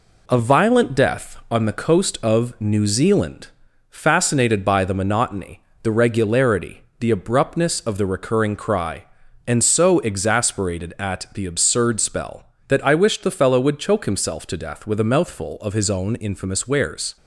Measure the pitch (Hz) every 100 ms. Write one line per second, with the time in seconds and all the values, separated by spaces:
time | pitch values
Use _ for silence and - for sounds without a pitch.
0 | _ _ - 127 113 139 208 247 - 135
1 | 120 - - - - 117 110 - - 165
2 | 196 - 113 113 120 - 107 107 104 107
3 | 175 196 80 65 - _ - _ _ -
4 | 156 165 - 143 120 104 98 98 95 95
5 | 98 104 123 101 - 95 _ _ 113 110
6 | 120 113 107 120 131 98 78 - _ _
7 | 113 104 - 123 - 165 170 - - 101
8 | 98 92 - 110 107 104 - 98 82 67
9 | - _ - - - 120 - - 180 170
10 | 117 98 107 113 - - 92 85 85 -
11 | 98 92 - - 92 85 - 123 117 110
12 | - - - - _ _ - 135 127 156
13 | 208 - 190 - 131 127 135 143 - 214
14 | - 98 - 80 - 87 78 73 - 104
15 | 110 139 180 - 73 80 107 107 98 95
16 | 95 120 107 92 95 95 - 143 85 -
17 | - -